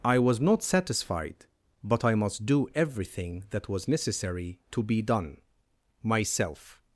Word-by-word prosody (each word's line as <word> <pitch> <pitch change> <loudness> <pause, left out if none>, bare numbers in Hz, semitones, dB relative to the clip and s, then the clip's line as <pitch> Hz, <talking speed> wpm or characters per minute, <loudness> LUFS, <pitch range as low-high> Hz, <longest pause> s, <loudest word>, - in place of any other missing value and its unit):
I 125 +1 +5
was 125 -2 +4
not 210 +8 +4
satisfied 185 - 0 0.4
but 115 +3 +1
I 115 -1 +5
must 105 0 -1
do 140 0 +3
everything 95 - -3
that 105 -3 -6
was 95 -2 -4
necessary 90 - -2
to 120 - -1
be 110 0 +1
done, 105 - -1 0.7
myself. 110 -2 -1
110 Hz, 140 wpm, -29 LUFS, 95-125 Hz, 0.7 s, I